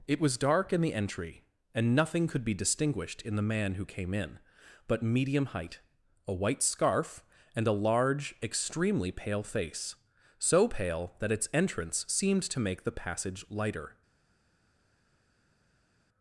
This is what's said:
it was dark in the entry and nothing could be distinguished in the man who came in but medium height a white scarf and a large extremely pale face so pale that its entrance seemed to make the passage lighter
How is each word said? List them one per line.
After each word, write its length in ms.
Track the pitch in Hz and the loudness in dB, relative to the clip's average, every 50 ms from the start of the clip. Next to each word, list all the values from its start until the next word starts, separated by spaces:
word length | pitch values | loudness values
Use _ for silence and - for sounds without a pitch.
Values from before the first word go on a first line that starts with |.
| - | 0
it 120 | - 143 147 | 0 0 2
was 180 | 165 143 123 | 4 2 2
dark 360 | 117 135 135 151 180 190 - 190 | 2 2 4 4 2 2 2 2
in 80 | 170 | 2
the 120 | 165 160 - | 2 2 0
entry 500 | 110 104 98 - - 87 80 76 - _ _ _ _ _ _ _ | 0 -2 -2 -4 -6 -8 -8 -10 -16 _ _ _ _ _ _ _
and 220 | 117 113 117 120 | 2 4 6 6
nothing 320 | 143 160 160 - 170 170 | 4 4 4 2 0 0
could 160 | 156 - 143 113 | 2 0 -2 0
be 100 | 110 104 | 0 -2
distinguished 680 | 87 101 - - - 151 151 139 92 82 - - - | 0 0 0 0 2 0 0 0 -2 -6 -6 -10 -10
in 140 | - 117 104 | -6 -2 0
the 60 | 104 | 0
man 340 | 104 107 110 110 104 98 92 | 0 0 0 0 0 0 -2
who 100 | 98 98 | -4 -6
came 280 | - - - 92 87 95 | -8 -6 -8 -4 -2 -2
in 260 | 104 92 73 58 - _ _ _ - - - - - _ | -2 -2 -4 -8 -16 _ _ _ -20 -20 -20 -20 -20 _
but 180 | - 117 - 120 | 0 0 2 2
medium 440 | 113 120 127 135 135 135 143 139 | 2 2 2 2 2 2 0 0
height 320 | 131 - 95 85 85 - - _ _ _ _ _ _ _ _ _ | 0 -2 -6 -6 -6 -12 -18 _ _ _ _ _ _ _ _ _
a 60 | - 98 | -6 -2
white 300 | 90 95 107 139 - - | 0 2 0 2 2 0
scarf 600 | - - - 160 139 98 120 160 - - - _ _ - - - _ - | -2 0 2 2 4 4 2 0 -2 -10 -18 _ _ -20 -20 -20 _ -4
and 120 | 120 110 | 0 2
a 40 | 113 | 2
large 640 | 107 101 104 110 113 120 127 131 139 143 139 - - _ | 2 4 4 4 4 4 4 2 2 -2 -4 -8 -8 _
extremely 720 | - 107 - - - - - 156 175 202 208 160 90 90 | -8 -4 -4 -4 -4 -4 -2 -2 0 0 2 0 -2 -2
pale 320 | - - - 107 104 104 104 | -4 -6 -4 -2 -2 -2 -4
face 520 | - - 113 87 - - - - - - _ _ _ _ _ _ _ _ _ | -4 -4 -4 -4 -4 -6 -10 -10 -10 -12 _ _ _ _ _ _ _ _ _
so 280 | - - 156 175 220 | 0 4 6 6 6
pale 500 | 240 - - 98 87 82 82 87 87 - - | 4 2 -2 -2 -2 -2 -2 -4 -8 -6 -4
that 140 | 107 104 | -2 0
its 160 | 110 104 - - | 0 0 -2 0
entrance 540 | - 151 190 190 - - 82 82 - - - - | 0 0 0 2 -2 -4 -6 -4 -6 -6 -4 -2
seemed 340 | - - 196 190 196 - | -2 0 2 2 2 2
to 180 | 170 - - 131 | 0 -2 -2 -2
make 240 | 110 95 92 - - | 0 0 -2 -2 -4
the 80 | 117 | -6
passage 520 | - - - 92 85 - - 98 92 92 - _ | -4 -4 -6 -6 -6 -4 -6 -6 -6 -8 -12 _
lighter 460 | 107 104 107 107 92 85 76 - - _ _ _ _ _ _ _ _ _ _ _ _ _ _ _ _ _ _ _ _ _ _ _ _ _ _ _ _ _ _ _ _ _ _ _ _ _ _ _ _ _ _ _ _ _ | -6 -4 -2 -2 -4 -6 -10 -12 -16 _ _ _ _ _ _ _ _ _ _ _ _ _ _ _ _ _ _ _ _ _ _ _ _ _ _ _ _ _ _ _ _ _ _ _ _ _ _ _ _ _ _ _ _ _